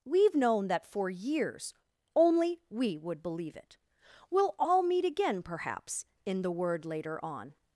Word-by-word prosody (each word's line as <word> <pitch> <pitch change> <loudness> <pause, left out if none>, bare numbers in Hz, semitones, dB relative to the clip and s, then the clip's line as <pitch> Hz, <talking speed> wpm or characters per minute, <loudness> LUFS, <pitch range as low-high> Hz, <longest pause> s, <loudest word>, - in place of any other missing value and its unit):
We've 370 +6 +5
known 230 -7 +3
that 175 -3 -1
for 200 -2 -3
years, 225 - -3 0.4
only 335 +1 +5
we 220 -7 -2
would 165 0 -7
believe 165 -2 -7
it. - - -20 0.5
We'll 390 +2 +3
all 370 +1 +5
meet 360 +1 +2
again, 355 - 0
perhaps, 170 -1 -6 0.2
in 190 -2 -2
the 180 -1 -1
word 170 -2 -2
later 160 0 -6
on." 135 - -9
200 Hz, 155 wpm, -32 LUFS, -, 0.5 s, We've